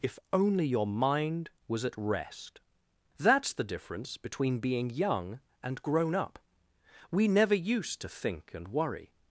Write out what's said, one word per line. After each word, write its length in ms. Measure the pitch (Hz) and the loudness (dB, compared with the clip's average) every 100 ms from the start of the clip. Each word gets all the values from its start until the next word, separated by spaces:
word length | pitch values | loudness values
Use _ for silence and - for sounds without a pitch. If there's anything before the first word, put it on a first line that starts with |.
"If 160 | 127 - _ | -4 -6 _
only 320 | 190 202 190 | 2 4 4
your 220 | 151 117 104 | 2 2 2
mind 600 | 104 131 147 156 165 160 _ - | 2 2 2 0 -4 -6 _ -4
was 180 | 113 | -2
at 120 | 123 - | -2 -2
rest! 600 | 104 95 76 - - - _ _ _ _ _ - | -2 -2 -2 -12 -18 -20 _ _ _ _ _ 2
That's 360 | 165 277 - | 4 4 2
the 100 | - | -4
difference 540 | 104 87 - 87 120 - | -4 -4 -6 -8 -8 -10
between 420 | - - 135 127 | -10 -2 0 2
being 300 | 127 123 123 | 0 0 -2
young 500 | 120 196 107 87 117 _ _ | -2 0 0 -2 -10 _ _
and 200 | 127 131 | -8 -6
grown 340 | - 156 165 | 0 2 2
up. 240 | 180 131 - _ _ _ _ _ - - | -2 -4 -10 _ _ _ _ _ -20 -2
We 160 | 180 220 | 2 6
never 280 | 196 214 | 6 6
used 460 | 208 175 240 - - | 2 2 -2 -2 -8
to 80 | - | -10
think 440 | - 117 82 - | -4 -4 -4 -10
and 140 | 85 87 | -12 -6
worry." 440 | 131 156 92 - _ _ | -2 -2 -4 -10 _ _